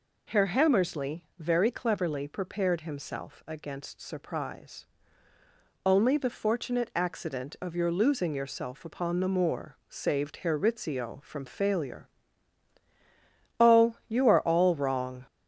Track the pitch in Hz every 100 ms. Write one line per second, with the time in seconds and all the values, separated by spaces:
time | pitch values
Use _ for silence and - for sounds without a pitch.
0 | _ _ - 214 196 202 311 226 180 156
1 | 139 160 _ - 160 165 214 - 233 208
2 | 175 147 147 - 185 - 185 170 160 143
3 | - - - - - 156 147 139 - -
4 | - 147 - 160 135 - 139 - - _
5 | _ _ _ _ _ _ _ _ 190 190
6 | 233 294 247 - 214 233 - 247 - -
7 | 180 - 156 127 139 - 180 175 170 175
8 | 254 277 170 139 139 - 131 131 160 -
9 | 175 175 185 185 175 127 - - _ -
10 | 175 143 143 - 170 151 202 233 - 131
11 | 117 139 - 143 135 - 202 190 139 -
12 | - _ _ _ _ _ _ _ _ _
13 | _ _ _ _ _ _ 233 226 233 226
14 | _ 226 262 175 - 170 185 151 139 131
15 | 127 127 127 _